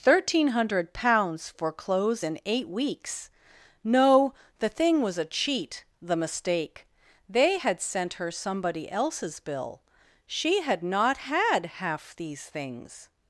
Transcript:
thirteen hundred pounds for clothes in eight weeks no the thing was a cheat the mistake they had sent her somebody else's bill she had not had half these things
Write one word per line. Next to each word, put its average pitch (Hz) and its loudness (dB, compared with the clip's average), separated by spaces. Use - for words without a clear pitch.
thirteen 320 4
hundred 214 0
pounds 208 0
for 160 -2
clothes 196 -2
in 160 -4
eight 220 -2
weeks 208 -6
no 262 6
the 220 0
thing 320 4
was 190 0
a 160 0
cheat - -4
the 170 0
mistake 165 -4
they 285 2
had 226 -2
sent 180 -4
her 170 -6
somebody 180 -4
else's 226 -4
bill 131 -8
she 359 0
had 196 -2
not 202 0
had 311 0
half 165 -6
these 151 -10
things 131 -12